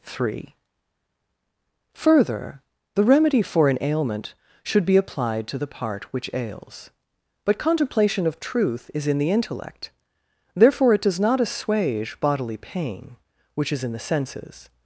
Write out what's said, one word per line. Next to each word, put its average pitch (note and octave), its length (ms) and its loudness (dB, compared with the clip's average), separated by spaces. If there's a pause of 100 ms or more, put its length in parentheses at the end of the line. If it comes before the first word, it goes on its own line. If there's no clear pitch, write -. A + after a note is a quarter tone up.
Three: - 520 -6 (1400)
Further, G3 680 2 (320)
the G3+ 80 4
remedy C4+ 400 4
for D3+ 260 4
an C3+ 120 2
ailment C3+ 520 -2 (300)
should G3+ 220 0
be F#3+ 120 4
applied A#2 500 -2
to C3+ 120 -8
the C#3 80 -4
part - 440 -8
which - 220 -6
ails. - 560 -10 (560)
But G#3 140 2
contemplation A#3+ 680 0
of D#3 120 -4
truth D#3 540 -4
is D3 140 -4
in C#3+ 100 0
the D3 140 0
intellect. - 600 -4 (640)
Therefore B3 380 6
it G3+ 80 2
does F3+ 180 0
not A#3+ 220 2
assuage E3+ 760 -2
bodily C3 380 -2
pain, B2+ 580 -8 (400)
which D3 160 -2
is C3 120 -4
in A#2+ 100 -4
the A2+ 60 -8
senses. - 720 -6 (140)